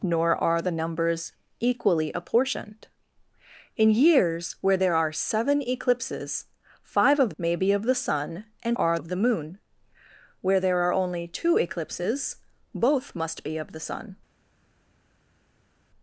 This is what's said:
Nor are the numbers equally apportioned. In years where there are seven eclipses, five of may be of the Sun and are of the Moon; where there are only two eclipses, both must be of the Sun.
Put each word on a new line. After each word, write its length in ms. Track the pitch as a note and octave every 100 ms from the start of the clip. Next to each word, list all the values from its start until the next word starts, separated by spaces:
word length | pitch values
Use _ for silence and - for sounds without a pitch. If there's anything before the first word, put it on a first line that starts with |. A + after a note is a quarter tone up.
Nor 340 | F3+ E3+ E3
are 260 | - E3+ E3+
the 100 | F3
numbers 600 | E3 E3 E3 E3 E3 - _ _ _
equally 520 | B3 B3 G3+ E3 D#3
apportioned. 760 | - - A#3 C4 - - - - _ _ _ _ _ - - - -
In 140 | A3
years 640 | G#3+ D#4 D#4 F3 E3 E3+ -
where 160 | G3 F#3
there 180 | F#3
are 180 | E3 D#3+
seven 480 | D#3 - G#3+ A#3+ C#4+
eclipses, 840 | A#3 B3 - A#3+ - C#3 C#3+ - - _ _ -
five 360 | _ - A#3 D4
of 140 | A#3 -
may 180 | E3+
be 160 | E3+ F#3+
of 120 | G3+
the 120 | A3
Sun 500 | B3+ - D3+ D3+ E3 G#3+ _
and 160 | A#3
are 260 | A#3+ E3+ E3
of 120 | E3
the 80 | F3+
Moon; 420 | A#3 G3 D3+ F#3+ _ _ _ _ - - - _
where 200 | F#3 F#3+
there 220 | F#3 F3+
are 100 | F3
only 340 | F3+ F#3 F3 E3+
two 320 | - E4+ E4+
eclipses, 760 | E3+ - D#3 - F3+ C#4 - - _ _ _ E3+
both 400 | A#3 C#4+ - E3+
must 260 | D#3+ -
be 160 | E3 D#3
of 140 | D#3
the 80 | D#3+
Sun. 360 | - - - F#3 _ _ _ _ _ _ _ _ _ _ _ _ _ _ _ _ _ _